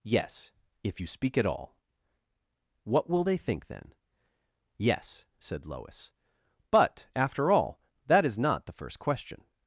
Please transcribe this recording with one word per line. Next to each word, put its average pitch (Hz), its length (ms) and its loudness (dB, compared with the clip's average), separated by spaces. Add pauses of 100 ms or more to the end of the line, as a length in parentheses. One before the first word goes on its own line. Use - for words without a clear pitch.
"Yes. - 480 -2 (320)
If - 180 -4
you 87 80 -6
speak - 300 -2
at 110 100 2
all." 62 300 -6 (1080)
"What 131 240 2
will 175 160 2
they 185 140 2
think - 280 -4
then?" - 280 -14 (840)
"Yes," - 480 -2 (140)
said 73 260 -8
Lois. - 460 -12 (580)
"But, - 460 4
after 139 340 0
all, 170 300 2 (260)
that 180 180 6
is 110 140 0
not 131 280 0
the - 60 -12
first - 280 -12
question." - 440 -4 (220)